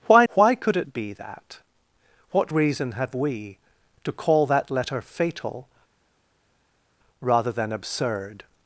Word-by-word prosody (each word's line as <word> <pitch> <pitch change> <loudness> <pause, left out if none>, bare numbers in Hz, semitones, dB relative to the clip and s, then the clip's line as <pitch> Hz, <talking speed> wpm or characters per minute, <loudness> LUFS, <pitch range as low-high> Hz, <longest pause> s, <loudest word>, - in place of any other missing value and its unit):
Why 235 +2 +10
why 210 +5 +7
could 215 -4 -1
it 180 - -1
be 105 -5 -7
that? - - -15 0.7
What 155 - +1
reason 145 -5 0
have 130 +3 -5
we 115 -8 -4 0.5
to - - -4
call 155 -2 +3
that 140 0 +1
letter 130 -1 -2
'fatal' 170 +6 -5 1.5
rather 120 -1 +2
than 110 -2 -4
absurd? 110 -3 -5
130 Hz, 125 wpm, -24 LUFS, 115-155 Hz, 1.5 s, Why